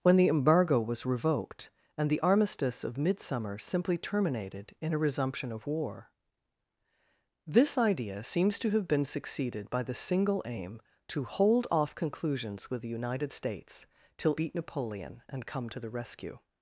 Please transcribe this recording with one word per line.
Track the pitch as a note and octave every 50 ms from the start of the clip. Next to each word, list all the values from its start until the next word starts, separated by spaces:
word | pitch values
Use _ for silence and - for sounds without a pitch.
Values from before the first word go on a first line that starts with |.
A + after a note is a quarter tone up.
| _
When | F3+ F#3
the | F#3 F#3 F3+
embargo | E3 D3+ B2+ D3 D#3+ F3+ F3+ E3 D3 A#2+
was | A2 A2+ A#2+ - -
revoked | B2+ B2+ A#2 B2 D#3+ D#3 A2+ G2 - - - - - _ _ _ _ _
and | - D3+ D3
the | D3 -
armistice | - F3+ G3 G#3+ G#3 G3+ - - D3 B2+ A#2+ - -
of | B2 A#2
midsummer | C3 C#3+ F3 G3 - - - C#3 A#2+ A2 G#2 G2+ G#2+
simply | - - - F3+ F3 - F3 F3
terminated | - - - G#3 G3+ E3 C3 A2+ G2+ F#2+ - G2 G2+ - - _
in | - D#3+ D#3
a |
resumption | D3+ D#3 D3 C3 - C3+ C3+ C3+ - - B2
of | A2+ A2 -
war, | C#3+ D3+ D#3+ D3+ A2 G#2 G#2 G2 _ _ _ _ _ _ _ _ _ _ _ _ _ _ _ _ _ _ _ _ _ _ _ _ _ _ _ _
this | D#3+ D3 A3+ C#4+ D4 -
idea | B3+ A#3 G#3+ F#3 C3+ A#2 G2+ F#2+ G2+ -
seems | - - F3 F3+ G#3 G3+ -
to | - A3
have | G3 A3 F#3+
been | - D#3 C#3+ C#3+
succeeded | - - D3 - - - - C3+ B2 A2 G#2+ G2+ -
by | - B2+ A#2+
the | B2+ B2
single | - - - F#3 F#3 G3+ G3+ G3 G3 -
aim | A#2+ A#2+ G#2+ F2 F2+ A2 A#2 _ _ _ _ _ -
to | - D3+ B2+
hold | - - - G3 G#3+ A3+ B3 A#3 -
off | - D#3 D3+ D3 -
conclusions | - F3 D3 - - - D#3 C#3+ B2+ A#2+ G#2+ G2+ G2 - -
with | B2+ A#2+
the | A#2 A#2 A2+
United | A2+ B2 B2 B2 B2+ D3 C3+
States | - - - B2 G#2 F2 - - - - - _ _ _ _ _ _
till | - - D#3+ D3
Beat | - D#3+ D#3+ -
Napoleon | F3 E3 - - D3 B2 A2 G#2+ G2 F2+ C2+ E2+ A#2 _
and | - C#3 C3 A#2+
come | - - C3+ A#2+ A2+
to | - C3
the | A#2 A2
rescue. | A2+ A#2+ A#2+ - - - - - - B2 _ _ _ _